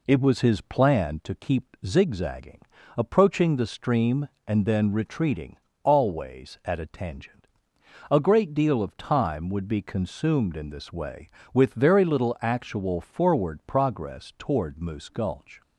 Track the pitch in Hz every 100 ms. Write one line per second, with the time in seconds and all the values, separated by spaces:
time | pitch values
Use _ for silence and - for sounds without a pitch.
0 | - 135 135 123 123 104 - - 135 127
1 | 76 80 - 95 - 131 _ _ 101 151
2 | 190 90 80 64 67 - _ _ - -
3 | 110 - 196 - 170 139 113 - - 117
4 | 117 135 147 _ - 107 98 107 107 104
5 | 107 - 160 90 65 - _ _ 135 147
6 | 113 78 67 64 65 - - 85 80 -
7 | 90 69 - _ _ _ _ _ _ -
8 | - 147 151 220 185 147 151 127 98 -
9 | - 147 92 78 87 101 98 107 - 98
10 | 90 - 160 151 101 78 76 73 - 85
11 | 71 62 78 _ - 123 131 117 139 196
12 | 175 143 120 120 113 123 - 107 95 87
13 | - - 180 147 87 78 - 135 135 98
14 | 71 67 - _ - 139 80 71 82 73
15 | - - 104 69 _ - _